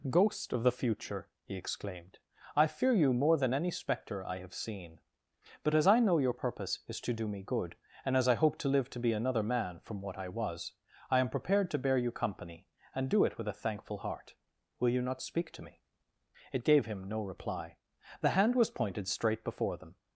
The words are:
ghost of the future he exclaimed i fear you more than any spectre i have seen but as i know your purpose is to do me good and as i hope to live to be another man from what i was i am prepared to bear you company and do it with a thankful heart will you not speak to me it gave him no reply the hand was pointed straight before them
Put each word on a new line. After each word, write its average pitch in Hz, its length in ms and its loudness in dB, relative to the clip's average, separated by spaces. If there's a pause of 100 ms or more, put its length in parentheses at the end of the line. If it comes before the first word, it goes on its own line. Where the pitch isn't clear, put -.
ghost 180 420 2
of 117 120 0
the 123 80 6
future 104 580 -2 (140)
he 101 120 -6
exclaimed 90 600 -8 (380)
i 151 100 6
fear 254 260 2
you 156 220 6
more 147 240 4
than 127 160 0
any 165 160 0
spectre 104 560 -4
i 92 140 -4
have 92 140 -12
seen 87 460 -8 (640)
but 151 140 2
as 156 100 4
i 214 140 6
know 196 180 4
your 127 160 2
purpose - 540 -4
is 117 140 -8
to 120 120 -2
do 110 140 -2
me 101 160 -6
good 101 320 -2 (280)
and 131 140 0
as 123 100 2
i 123 60 4
hope 147 260 2
to 139 100 0
live 135 220 2
to - 80 -8
be 117 140 2
another 117 300 0
man 104 360 -2
from 101 220 -8
what 98 160 -6
i 95 100 -6
was 92 460 -4 (380)
i 127 80 4
am 127 100 2
prepared 190 420 0
to 143 80 0
bear 131 200 2
you 123 120 0
company 95 560 -4 (280)
and 135 160 -2
do 202 120 4
it 107 140 0
with 107 100 -4
a 101 140 -6
thankful 107 380 -4
heart - 340 -6 (460)
will 123 100 4
you 123 140 2
not 127 180 -4
speak - 300 -4
to - 100 -12
me 82 220 -16 (680)
it 127 120 -4
gave 147 240 4
him 98 200 -6
no 107 160 -4
reply 92 540 -6 (440)
the 143 100 2
hand 208 240 2
was 247 160 2
pointed 101 360 -2
straight - 360 0
before 101 340 -2
them 85 200 -18 (180)